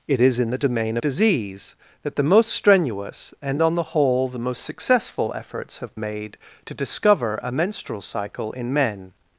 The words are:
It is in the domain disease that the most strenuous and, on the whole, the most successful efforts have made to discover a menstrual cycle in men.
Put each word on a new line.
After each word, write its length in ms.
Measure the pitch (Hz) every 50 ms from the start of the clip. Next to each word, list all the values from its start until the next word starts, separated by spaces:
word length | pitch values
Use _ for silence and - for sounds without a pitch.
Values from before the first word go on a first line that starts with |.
| _
It 120 | - 143 110
is 200 | 123 131 123 120
in 100 | 120 113
the 80 | 123
domain 400 | - - 123 123 117 113 110 113 117
disease 720 | 117 147 131 151 214 226 180 127 104 98 95 98 - - - _ _ _ _ _
that 140 | _ 151 -
the 60 | -
most 280 | 135 147 180 220 226 -
strenuous 800 | - - - 214 196 185 170 127 104 98 101 101 - - - - - _
and, 220 | - 139 139 147
on 120 | 165 160 170
the 80 | 175
whole, 460 | 160 - - 160 143 131 123 127 131 127
the 100 | 127 120
most 240 | 120 127 123 -
successful 720 | - - - - - - 254 233 - - - - 117 110 113
efforts 440 | 113 110 - - 117 117 - - -
have 180 | 131 113 _ 110
made 380 | 110 107 107 107 107 104 - _ - - - _ _
to 80 | - 127
discover 680 | - 139 - - - - 208 196 156 123 110 104 107 -
a 80 | 127
menstrual 500 | 123 139 170 202 208 - - - 120 101
cycle 520 | - - - 110 101 101 - - 113 107 113
in 200 | 131 120 120 135
men. 380 | 147 139 113 104 98 92 92 _ _ _ _ _